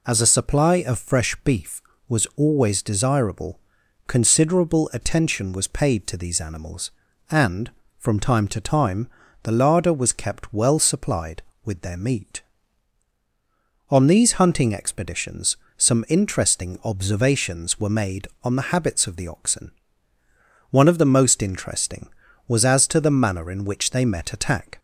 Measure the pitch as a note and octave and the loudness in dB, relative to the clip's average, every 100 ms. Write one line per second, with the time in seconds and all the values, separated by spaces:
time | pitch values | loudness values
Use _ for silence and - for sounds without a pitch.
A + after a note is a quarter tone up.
0 | - A#2+ A#2 - - C#3+ D#3+ F3+ A#2+ A#2 | -2 2 4 2 2 2 4 2 0 -6
1 | - C3 - - - A2+ - - _ _ | 0 0 0 -2 -2 -2 -4 -18 _ _
2 | _ A2+ - - D3+ D3 A2 G2+ - G2+ | _ -4 -4 0 0 2 2 0 -4 -2
3 | C3 C#3+ G#2+ F2 F2 - _ _ _ _ | 0 0 0 -4 -10 -12 _ _ _ _
4 | - B2 A2+ - D#3+ F3+ E3+ D#3+ D#3 A#2+ | -2 2 4 4 4 2 2 0 0 -4
5 | - E3+ D#3+ - F#2+ F#2 - - D3 A2 | 0 0 0 -2 -6 -6 -6 0 0 0
6 | - F2 F2 E2+ D#2+ D#2+ D#2+ E2 - _ | -4 -8 -6 -6 -6 -12 -14 -12 -12 _
7 | _ _ _ D#3 A#2 F2+ A#2+ _ _ _ | _ _ _ 0 2 -2 -8 _ _ _
8 | - G#2+ - A#2 G2+ A2 - D3+ A#2+ F#2+ | -2 0 2 0 0 -4 -2 0 0 -2
9 | A#2+ _ _ _ - A2+ C#3 E3+ F3 D3+ | -8 _ _ _ -2 2 4 4 2 0
10 | A#2+ - - - - G#2 B2 D3+ - D3 | -2 -2 -8 -8 -8 0 2 2 0 -2
11 | - F#2+ D#2+ D#2+ - _ - F2+ F2+ F2 | -4 -4 -6 -14 -20 _ -10 -8 -8 -6
12 | G#2+ A#2 - - _ _ _ _ _ _ | -4 -4 -6 -20 _ _ _ _ _ _
13 | _ _ _ _ _ _ _ _ _ C#3 | _ _ _ _ _ _ _ _ _ 4
14 | C3+ G3+ A#3+ - F3+ D#3 B2 G2 - - | 6 6 4 4 2 4 0 -2 -8 -8
15 | F2 - - E2 - - _ _ - A#2 | -8 -8 -10 -6 -6 -6 _ _ 2 2
16 | A2 E3 G#3 - G#2 - F2+ F#2 A2+ F#2+ | 2 0 0 0 0 -2 -6 -8 -6 -4
17 | G2 G#2 C3 C#3 - E2+ E2+ - G#2 A2 | -2 2 2 2 -4 -8 -6 -4 -2 -2
18 | G2 F#2+ - _ B2+ C3 - F3+ D3+ - | -2 -8 -12 _ -4 -2 -2 -2 -2 -2
19 | - F2 F2 D#2 - - - _ _ _ | -4 -6 -12 -8 -6 -6 -10 _ _ _
20 | _ _ _ _ _ _ _ C3 D3 E3+ | _ _ _ _ _ _ _ 6 6 6
21 | D3 C3+ B2+ - G2+ F2+ - - - - | 4 6 4 2 -2 -6 -10 -8 -8 -10
22 | - - _ _ - A#2 B2+ C3 - E3 | -16 -20 _ _ -2 2 4 4 2 2
23 | D3+ C#3 A2 F2+ E2 F#2+ G2+ G2+ - B2+ | 2 2 2 -2 -8 -6 -6 -4 -2 0
24 | B2 E2+ - - - C3 - - | 0 -2 -6 -6 -2 -2 -6 -20